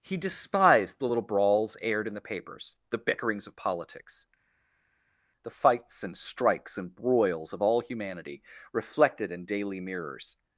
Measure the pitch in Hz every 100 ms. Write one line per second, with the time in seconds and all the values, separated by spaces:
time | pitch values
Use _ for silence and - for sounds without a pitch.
0 | - 185 190 - - 196 190 123 98 -
1 | 127 117 101 101 101 104 110 - 107 107
2 | 107 104 - 98 - - - _ _ 117
3 | - - 117 104 - - 104 87 82 -
4 | - - - _ _ _ _ _ _ _
5 | _ _ _ _ 120 - 139 120 - -
6 | 95 90 - - 120 90 - - 90 -
7 | 117 123 101 82 80 90 101 120 - 120
8 | 101 90 80 71 - - - 117 - -
9 | 147 - 98 87 90 101 101 95 92 92
10 | 76 65 - - _